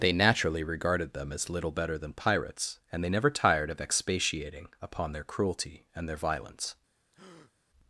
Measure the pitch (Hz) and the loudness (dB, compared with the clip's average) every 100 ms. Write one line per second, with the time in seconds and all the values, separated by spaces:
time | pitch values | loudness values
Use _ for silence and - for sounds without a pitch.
0 | 95 87 104 113 85 82 78 82 87 90 | 4 6 6 6 2 0 -2 0 2 2
1 | 80 - 71 76 - 87 82 78 82 78 | 0 -6 -6 -6 -4 -2 -2 -2 -2 -4
2 | 76 - 110 98 - - - - _ 85 | -6 -2 2 2 0 -6 -8 -8 _ -4
3 | 87 101 143 143 101 78 76 80 76 - | 0 2 2 4 6 6 2 -4 -2 0
4 | - 92 - 80 73 76 - _ - - | 0 0 0 -2 -8 -10 -16 _ -10 -4
5 | 80 76 - - 98 85 - 80 _ - | -4 -4 -8 0 0 0 -6 -10 _ -8
6 | 82 78 80 76 50 - - - _ _ | -6 -2 0 0 -4 -8 -10 -10 _ _
7 | _ _ 190 170 147 _ _ _ | _ _ -20 -20 -20 _ _ _